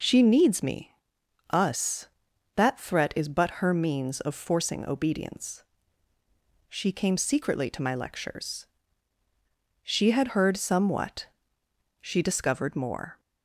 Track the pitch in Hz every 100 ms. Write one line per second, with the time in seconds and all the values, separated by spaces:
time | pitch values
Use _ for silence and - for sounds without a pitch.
0 | - 247 233 247 339 - 135 - - _
1 | _ _ _ _ _ 165 180 117 - -
2 | - _ _ _ _ - 233 - - 175
3 | 147 - 147 147 175 - 180 175 165 139
4 | 131 135 151 - - 170 - - - 143
5 | 156 - - - - - _ _ _ _
6 | _ _ _ _ _ _ _ - 196 185
7 | 196 185 - 294 - - 127 - 131 127
8 | - - - - - - - _ _ _
9 | _ _ _ _ _ _ _ _ - -
10 | 208 233 254 202 190 190 - 185 202 156
11 | - - - _ _ _ _ _ _ _
12 | - 180 - - 135 131 139 139 127 -
13 | - - _ _